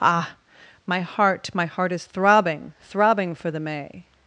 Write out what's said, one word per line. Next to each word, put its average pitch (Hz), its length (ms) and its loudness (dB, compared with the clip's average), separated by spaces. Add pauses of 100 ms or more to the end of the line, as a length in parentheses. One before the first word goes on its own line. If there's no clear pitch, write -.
Ah! 170 320 0 (540)
my 185 140 -2
heart, 185 520 0
my 175 140 -2
heart 180 240 -2
is 175 220 -8
throbbing, 190 680 2
Throbbing 202 540 0
for 170 160 -6
the 156 80 -6
May. 156 460 -10 (220)